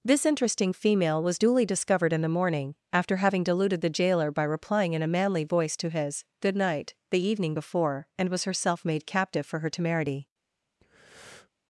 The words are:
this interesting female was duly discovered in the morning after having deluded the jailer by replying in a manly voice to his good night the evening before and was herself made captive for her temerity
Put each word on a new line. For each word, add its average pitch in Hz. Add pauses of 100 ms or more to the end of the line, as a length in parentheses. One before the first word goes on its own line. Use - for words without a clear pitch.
this 277
interesting 233
female 175
was 175
duly 240
discovered 175
in 160
the 160
morning 160 (160)
after 180
having 190
deluded 180
the 165
jailer 170
by 151
replying 165
in 160
a 160
manly 180
voice 160
to 170
his 147 (140)
good 196
night 185 (160)
the 185
evening 185
before 151
and 185
was 180
herself 180
made 156
captive 185
for 160
her 160
temerity 160 (1400)